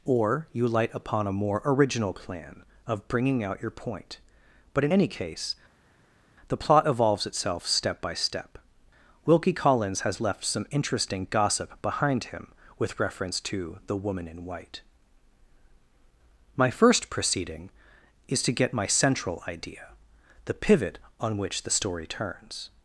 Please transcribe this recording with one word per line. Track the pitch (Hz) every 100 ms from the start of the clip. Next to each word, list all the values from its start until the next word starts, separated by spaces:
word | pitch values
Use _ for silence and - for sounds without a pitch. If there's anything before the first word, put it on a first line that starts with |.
Or | - 123 107 139 160
you | 117 120
light | 113 117
upon | - - 110 101
a |
more | 98 104 101
original | 147 135 139 117 101
plan | - - 87 - - - _ -
of | 107 -
bringing | 120 131 131
out | 98 95
your | 113
point; | - 123 90 - - - _ _ _ _
but | -
in | 143
any | 190 139
case, | - 85 82 - - _ _ _ _ _ _ _ _ -
the | 127
plot | - 151 156
evolves | 120 113 104 -
itself | - 101 85 -
step | - 104 87
by | 90
step. | 82 - 92 - - _ _ _ _ - _
Wilkie | - 165 185
Collins | - 147 127 101 95
has | 110 92
left | 113 92
some | - - 104
interesting | 143 - 120 - 98 98
gossip | 113 104 - 87 -
behind | 104 - 143 127
him | - - - - - -
with | 110 -
reference | 98 - 92 -
to | - 101 82 90 -
"The | 101
Woman | 101 95 82
in | 85
White": | 87 85 - - - _ _ _ _ _ - - - - _ _ _ _ - _ _ -
"My | 127
first | - 233 233 -
proceeding | - - 101 85 78 92 _ - - _ _ -
is | 131
to | -
get | 120 123
my | 120 98
central | - 139 131 - 82 -
idea | 85 - - - - - - _ - -
the |
pivot | - - 196 90 - - _
on | 113 101
which | 95 -
the | -
story | - 104 87 80
turns. | - 101 - - - - -